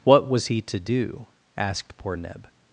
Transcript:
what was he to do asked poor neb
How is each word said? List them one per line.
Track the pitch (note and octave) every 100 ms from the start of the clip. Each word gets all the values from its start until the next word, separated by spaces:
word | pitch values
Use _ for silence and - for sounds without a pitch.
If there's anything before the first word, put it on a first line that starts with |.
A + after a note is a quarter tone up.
what | - C#3 C3
was | B2 -
he | A2+
to | - G2+
do | F2+ B2+ A2+ - A#2 _ _
asked | - G2+ G2 -
poor | - G2
neb | F2 E2+ - G#2+ _ _